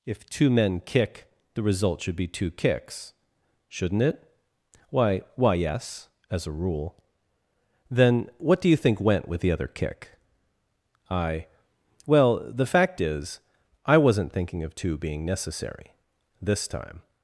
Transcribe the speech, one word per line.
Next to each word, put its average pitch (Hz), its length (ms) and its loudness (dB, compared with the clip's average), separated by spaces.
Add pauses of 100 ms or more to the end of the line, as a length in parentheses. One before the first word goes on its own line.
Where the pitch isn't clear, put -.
"If 110 200 -8
two - 240 2
men 107 320 2
kick, - 500 -2 (220)
the 117 100 -4
result 98 380 0
should 90 140 -6
be 90 120 -2
two 85 240 -4
kicks, - 640 -4 (540)
shouldn't 95 340 -2
it?" - 320 -2 (560)
"Why 107 320 2 (140)
why 117 200 4
yes, 87 540 -6 (200)
as 87 180 -4
a 80 40 -6
rule." 80 440 -4 (920)
"Then 120 480 4
what 175 240 2
do 185 80 4
you 156 80 6
think 113 220 2
went 101 280 2
with 85 140 -4
the 90 100 2
other 80 160 -2
kick?" - 500 -8 (920)
"I 82 380 -4 (580)
well 139 460 2
the 127 140 0
fact 180 360 0
is, 76 380 -4 (460)
I 151 120 6
wasn't 104 340 4
thinking 87 320 -4
of 80 120 -10
two 80 220 -4
being 78 280 -6
necessary, - 680 -6 (480)
this 104 260 -2
time." - 340 -12 (220)